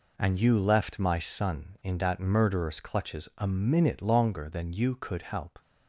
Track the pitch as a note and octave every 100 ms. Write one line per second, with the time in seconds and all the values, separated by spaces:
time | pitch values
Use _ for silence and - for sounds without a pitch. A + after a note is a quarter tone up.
0 | _ - F#2+ F#2 A#2 A2+ G2 G#2+ - -
1 | F#2 E2+ - - G2 D2+ D#2 G2 F#2+ F2+
2 | F#2 F2+ F#2+ G#2+ A2 F#2+ D#2+ - - G#2
3 | - D#2+ - - G2 F#2+ G#2+ E3 D#3+ C2
4 | G2+ A#2+ A2+ F2+ D2+ E2+ E2+ F2+ B2+ B2+
5 | - F2+ - G2 D#2 - _ _